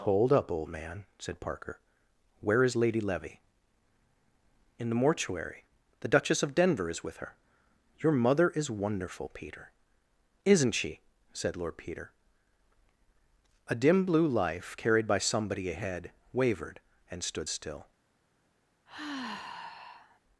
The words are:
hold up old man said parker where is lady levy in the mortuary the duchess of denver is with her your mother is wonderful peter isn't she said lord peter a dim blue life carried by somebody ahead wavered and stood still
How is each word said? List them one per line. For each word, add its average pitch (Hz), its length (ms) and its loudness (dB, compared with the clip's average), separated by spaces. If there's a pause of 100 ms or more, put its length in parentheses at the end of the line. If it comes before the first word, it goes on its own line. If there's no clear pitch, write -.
hold 104 320 4
up 127 160 2
old 80 180 -4
man 80 380 -12 (140)
said 87 200 -10
parker - 400 -10 (600)
where 107 240 4
is 123 120 2
lady 117 240 2
levy 90 400 -6 (1400)
in 117 100 -4
the 113 80 0
mortuary 120 680 -2 (360)
the - 80 -8
duchess 147 340 4
of 143 140 -4
denver 143 340 2
is 82 140 -6
with - 140 -10
her - 180 -12 (600)
your 156 160 2
mother 139 380 6
is 147 200 -4
wonderful 98 560 -4
peter - 460 -16 (720)
isn't 160 260 6
she - 300 -4 (320)
said 85 240 -4
lord 85 180 -6
peter - 380 -12 (1500)
a - 80 -2
dim 165 300 4
blue 165 240 4
life 90 500 -2
carried 110 300 4
by 104 100 2
somebody 98 540 -2
ahead 90 420 -8 (180)
wavered 110 500 -2 (300)
and 87 140 -8
stood - 240 -6
still - 400 -10 (2500)